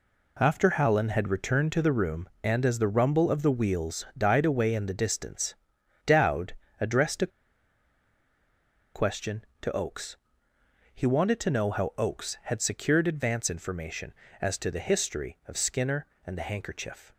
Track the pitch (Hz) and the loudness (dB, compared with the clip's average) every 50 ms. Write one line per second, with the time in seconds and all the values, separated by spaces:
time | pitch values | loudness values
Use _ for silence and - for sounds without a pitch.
0 | _ _ _ _ _ _ _ - 120 143 156 - - 185 - - 147 117 107 107 | _ _ _ _ _ _ _ 2 2 2 4 4 2 4 4 4 4 4 4 4
1 | 110 110 110 117 101 95 95 92 - - 127 135 147 156 - 170 156 160 139 117 | 2 2 0 0 2 0 0 -2 0 0 0 2 2 2 0 2 2 2 2 2
2 | 95 80 78 82 87 - _ _ - 110 113 120 131 127 117 117 113 101 101 117 | 0 0 -2 -6 -8 -10 _ _ -2 0 0 2 2 0 2 2 0 2 4 4
3 | 120 135 147 160 170 165 - 151 147 151 131 120 113 98 92 85 80 80 - - | 4 4 4 2 4 2 2 2 2 2 2 2 2 2 2 0 -2 -4 -6 -10
4 | - - _ - 104 101 110 139 151 160 139 123 113 113 113 110 101 98 95 104 | -12 -14 _ 0 2 4 4 4 4 2 2 2 2 2 0 0 -2 -4 -2 -2
5 | 113 107 - - - - - - - - - _ _ _ _ _ _ _ _ _ | -2 -2 -2 -6 -6 -12 -6 -6 -6 -6 -6 _ _ _ _ _ _ _ _ _
6 | _ - 151 156 127 85 71 76 90 - - - _ _ _ _ 110 110 117 127 | _ 4 6 6 6 4 2 -2 -4 -8 -10 -16 _ _ _ _ -4 2 2 2
7 | 147 156 - - 143 - _ _ _ _ _ _ _ _ _ _ _ _ _ _ | 2 2 0 -4 -4 -4 _ _ _ _ _ _ _ _ _ _ _ _ _ _
8 | _ _ _ _ _ _ _ _ _ _ _ _ _ _ _ _ _ _ _ - | _ _ _ _ _ _ _ _ _ _ _ _ _ _ _ _ _ _ _ -2
9 | 110 98 - - - 110 104 110 - _ _ _ - - - 101 90 76 - - | -2 -2 -2 -4 -6 -6 -6 -8 -10 _ _ _ -6 -4 -2 -2 -4 -6 -8 -12
10 | - - - _ _ _ _ _ _ _ _ _ _ _ _ _ _ _ _ - | -12 -12 -14 _ _ _ _ _ _ _ _ _ _ _ _ _ _ _ _ -2
11 | - 123 127 147 180 208 233 226 - 196 139 113 104 104 101 - 95 - _ - | 0 2 4 4 4 2 0 0 0 0 0 2 0 0 0 -2 -2 -2 _ -2
12 | 110 95 - - - - - - - - 131 120 - - 104 - - - 147 165 | -2 -2 -2 -6 -10 -10 -12 -10 -6 -6 -4 -2 -2 -4 -4 -4 0 2 2 4
13 | 165 175 160 147 123 117 117 117 - - 85 82 - - 92 85 80 82 - - | 2 0 -2 -2 -2 -2 -2 -2 -2 -4 -4 -4 -6 -6 -6 -6 -8 -8 -10 -10
14 | - 67 - _ - - - - - 95 - - - 95 85 85 - - 196 - | -12 -12 -16 _ -20 -20 -10 -4 -4 -4 -4 -2 -4 -4 -4 -4 0 0 0 0
15 | - - - 78 69 62 - _ _ - - - - - - 131 127 135 139 147 | 0 -4 -6 -6 -8 -8 -12 _ _ -10 -6 -4 -4 -2 -2 -2 -2 -2 -2 -4
16 | - _ _ _ _ - 92 87 80 - 104 101 - - - - - - - - | -6 _ _ _ _ -10 -8 -8 -6 -6 -6 -8 -8 -10 -10 -10 -12 -12 -12 -14
17 | - - _ | -20 -20 _